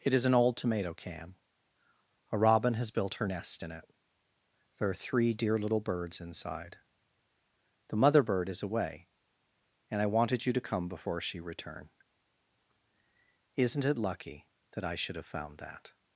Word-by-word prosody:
It 135 -1 +3
is 130 -1 +5
an 130 - +5
old 125 -1 +5
tomato 105 -8 0
can; 85 +1 -12 1.0
a - - 0
robin 110 +3 +5
has 115 0 -1
built 100 -3 -2
her 110 - -2
nest 90 -3 -2
in 80 - -9
it; 80 0 -13 0.9
there 100 - 0
are 95 - -1
three 115 +4 +1
dear 110 0 +1
little 110 +1 0
birds 90 -4 -1
inside; 85 -1 -3 1.1
the - - -5
mother 145 +5 +8
bird 95 -5 -1
is 95 0 -1
away, 95 -6 -4 0.8
and 105 - -2
I 105 - +3
wanted 115 +3 +2
you 125 - +3
to 125 - 0
come 90 -7 -3
before 85 -1 -5
she 90 - -4
return. 85 0 -10 1.7
Isn't 130 +2 +2
it 145 -1 +2
lucky 100 -5 -6 0.2
that - - -7
I - - -3
should - - -3
have - - -9
found 75 0 -9
that? - - -14
105 Hz, 165 wpm, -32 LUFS, 90-120 Hz, 1.7 s, mother